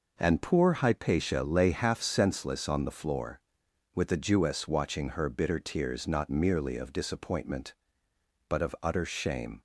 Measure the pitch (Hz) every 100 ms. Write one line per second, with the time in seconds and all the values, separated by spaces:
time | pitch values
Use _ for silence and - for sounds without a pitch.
0 | _ _ 85 85 - 175 180 165 127 107
1 | - 85 - 67 69 87 92 80 117 117
2 | - - 98 - 67 67 - 73 69 -
3 | 78 69 58 - _ _ _ _ _ 90
4 | 87 85 85 101 78 69 - 76 71 -
5 | 69 85 76 60 85 82 - 82 67 64
6 | - 76 76 71 90 85 67 60 67 90
7 | - - - 98 - 67 - _ _ _
8 | _ _ _ _ _ 76 80 - 82 85
9 | 82 - - 65 58 53